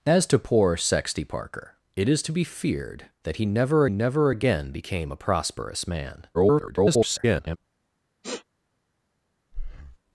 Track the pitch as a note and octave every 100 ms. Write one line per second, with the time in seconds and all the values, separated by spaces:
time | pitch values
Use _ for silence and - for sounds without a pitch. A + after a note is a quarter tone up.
0 | - F3+ - C3 - A2+ F#2+ E2 - E2
1 | - - D2 A#1+ A1+ - - _ _ -
2 | G#2 D3+ - D#3+ E3 - E3 D2 B1 G1+
3 | - _ - F#2+ G#2+ G#2+ C3 D#3 C3+ G2+
4 | B2 C#3+ C#3+ A2 B2+ E2+ C#2 C#2 - F#2
5 | D2+ - - F2 - - G1+ - - E2
6 | C2+ - - F2 F#2+ D3 - - G2+ A#2+
7 | G#2+ - A#2 F2 D#2+ E2 _ _ _ _
8 | _ _ - - _ _ _ _ _ _
9 | _ _ _ _ _ - - - C#2 -
10 | _